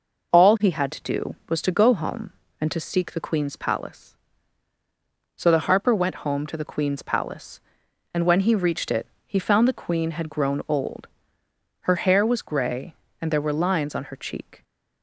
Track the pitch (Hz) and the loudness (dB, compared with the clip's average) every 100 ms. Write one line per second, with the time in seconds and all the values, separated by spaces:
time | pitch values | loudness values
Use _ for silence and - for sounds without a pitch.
0 | _ _ _ 175 190 220 202 156 139 - | _ _ _ 6 8 6 2 0 -4 -4
1 | - - - - _ 165 - 175 233 190 | -4 -4 -4 -10 _ -2 0 4 4 4
2 | 101 - - _ _ _ 156 165 - 190 | -2 -4 -10 _ _ _ -2 -2 -2 -2
3 | 175 165 - 156 143 - - 107 - - | -2 -8 -2 -2 -2 -4 -4 -4 -6 -14
4 | - _ _ _ _ _ _ _ _ _ | -20 _ _ _ _ _ _ _ _ _
5 | _ _ _ _ 175 165 170 190 247 208 | _ _ _ _ 2 2 2 2 2 2
6 | 180 - 147 143 147 156 151 - 143 139 | 0 -2 -4 -4 -4 -6 -6 -2 -2 -2
7 | - 107 - - - - _ _ _ _ | -2 -4 -4 -10 -16 -20 _ _ _ _
8 | _ 170 170 175 196 214 175 165 - 117 | _ -2 2 2 4 2 0 -2 -2 -4
9 | - _ _ 196 - 208 240 - - 170 | -4 _ _ -4 2 4 4 0 -4 -2
10 | 165 156 160 - 139 143 - 147 - - | -2 -4 -6 -2 -2 -2 -2 -2 -2 -10
11 | - _ _ _ _ _ _ _ - 180 | -16 _ _ _ _ _ _ _ -2 0
12 | 190 190 220 240 - 147 127 123 165 _ | 2 2 2 -2 -2 -2 -2 -4 -8 _
13 | _ _ 160 151 147 147 180 185 147 131 | _ _ -2 0 0 -2 0 0 -2 -6
14 | 139 - - - - - _ _ _ _ | -8 -12 -10 -10 -12 -20 _ _ _ _